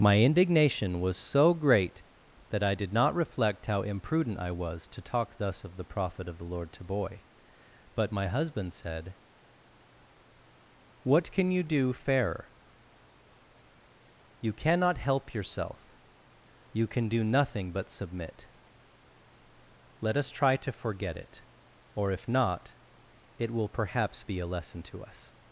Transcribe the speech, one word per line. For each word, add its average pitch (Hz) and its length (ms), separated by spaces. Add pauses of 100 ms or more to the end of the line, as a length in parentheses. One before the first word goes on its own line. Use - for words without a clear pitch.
My 101 160
indignation 151 800
was 90 160
so 156 380
great 131 480 (480)
that 101 140
I 101 100
did 98 180
not 123 220
reflect 117 540
how 101 160
imprudent 104 560
I 90 100
was 85 380
to - 120
talk - 380
thus 101 260
of 90 140
the 95 60
Prophet 92 440
of 82 120
the 85 40
Lord; 85 300
to - 100
boy 92 380 (720)
but 110 180
my 98 140
husband 104 480
said:" 82 400 (1900)
What 151 280
can 185 200
you 180 100
do 143 320
fairer 123 560 (1900)
You 110 140
cannot 175 440
help 135 380
yourself. - 600 (800)
You 113 140
can 113 200
do 113 160
nothing 110 480
but 92 200
submit. 90 560 (1500)
Let 110 160
us 143 140
try 135 240
to - 180
forget 95 460
it; - 260 (500)
or, 101 160
if 95 160
not, 117 480 (640)
it 117 140
will 113 160
perhaps 110 560
be 95 160
a 87 80
lesson 85 380
to - 180
us." - 300 (200)